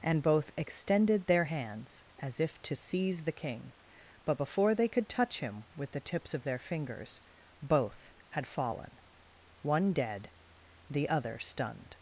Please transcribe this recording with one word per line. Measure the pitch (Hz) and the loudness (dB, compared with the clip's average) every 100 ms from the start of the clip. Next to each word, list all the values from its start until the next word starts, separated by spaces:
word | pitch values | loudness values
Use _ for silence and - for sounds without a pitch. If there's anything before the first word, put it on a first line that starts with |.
And | 160 160 | 2 2
both | 156 156 147 - | 4 4 2 -6
extended | 156 - - 202 214 214 180 | 0 0 4 4 6 4 4
their | 175 | 4
hands | 156 156 113 107 127 - - - | 4 -2 -6 -10 -10 -12 -14 -8
as | 135 123 | -6 -2
if | 160 - | -2 -2
to | - | -4
seize | 135 - 180 185 175 | -2 0 0 0 0
the | 160 | -4
king, | - 147 117 127 - - - - - | -4 -8 -8 -12 -18 -20 -20 -20 -8
but | - 143 | -2 -2
before | 143 - 202 220 | 0 2 4 4
they | 233 | 2
could | 247 220 | 2 0
touch | - 240 - | 0 0 0
him | 123 104 110 151 | -4 -6 -12 -8
with | 143 | -6
the | 143 | -6
tips | - 170 - 143 | -4 -4 -2 -4
of | |
their | 135 127 | -2 -6
fingers, | - 165 135 113 - - - - - - | -4 -4 -4 -6 -4 -6 -6 -20 -20 -16
both | 139 151 113 - - - - | 4 4 4 -4 -20 -20 -8
had | - 127 | -6 -4
fallen, | - 127 98 - - - - - - - - | -2 -2 -2 -8 -18 -20 -20 -20 -20 -20 -8
one | 147 156 196 | 0 2 4
dead, | 151 117 101 104 - - - - - - | 2 0 -4 -12 -20 -20 -20 -20 -20 -4
the | 143 147 | -2 2
other | 160 117 113 | 0 0 -4
stunned. | - - 117 113 - - | -4 -2 -4 -6 -16 -18